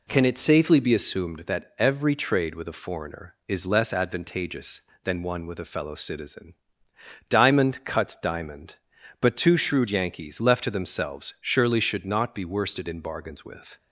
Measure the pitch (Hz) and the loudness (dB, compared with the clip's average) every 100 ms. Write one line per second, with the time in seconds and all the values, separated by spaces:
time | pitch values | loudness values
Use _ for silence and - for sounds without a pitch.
0 | _ 139 127 123 - 156 160 156 123 110 | _ 4 4 2 4 4 8 6 6 2
1 | - 98 85 80 - 90 - - 123 139 | 2 -2 -4 -6 -6 -6 -6 0 0 2
2 | 147 143 - 98 82 78 82 - - 85 | -2 0 0 0 0 -6 -10 -10 -8 -6
3 | 76 - 85 _ - 95 92 104 113 92 | -8 -14 -18 _ -6 -4 2 2 2 -2
4 | 90 90 87 92 85 71 - - _ _ | -2 -4 -6 -6 -6 -8 -10 -12 _ _
5 | - 90 87 87 82 85 82 - 73 76 | -4 -4 -4 -6 -8 -10 -8 -8 -8 -4
6 | - 76 73 - 80 _ _ _ _ _ | -4 -4 -8 -14 -20 _ _ _ _ _
7 | - - _ 110 123 143 135 131 - 104 | -20 -20 _ 6 8 6 4 0 -2 -2
8 | 101 - 87 85 78 73 82 - _ _ | -2 -4 -4 -4 -6 -12 -16 -20 _ _
9 | - _ 123 - 170 170 - 143 113 98 | -20 _ 0 4 4 4 2 0 2 0
10 | 90 - 76 - 120 123 - 101 90 - | -2 -6 -14 0 2 2 0 -4 -4 -4
11 | 76 71 - - - - 120 117 - 101 | -6 -6 -10 -8 -2 2 2 2 0 -4
12 | 95 104 120 - 87 98 98 - 85 82 | -2 -2 -2 -4 -6 -4 -4 -6 -8 -8
13 | 80 80 76 73 - - - - _ | -8 -10 -10 -14 -14 -18 -20 -20 _